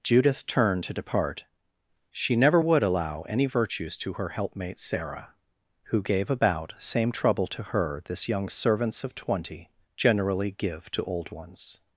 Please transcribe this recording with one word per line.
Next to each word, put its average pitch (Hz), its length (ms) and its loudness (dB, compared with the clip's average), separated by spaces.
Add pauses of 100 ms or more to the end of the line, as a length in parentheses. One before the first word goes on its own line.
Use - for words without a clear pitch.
Judith 127 420 4
turned 98 380 2
to 98 100 -8
depart. 82 500 -2 (680)
She - 260 -2
never 147 240 8
would 160 260 4
allow 82 380 0
any 120 240 0
virtues 107 520 -2
to 95 160 -6
her 95 160 -6
helpmate 95 500 -6
Sarah, - 540 -4 (500)
who 107 180 0
gave 98 280 0
about 90 480 0
same 117 340 0
trouble 107 360 2
to - 160 -8
her 76 420 -2
this - 220 -2
young 98 200 -2
servants 110 560 0
of - 100 -8
twenty 85 560 -6 (260)
generally 101 560 2
give 87 400 -6
to - 120 -2
old 87 280 -6
ones. - 480 -6 (160)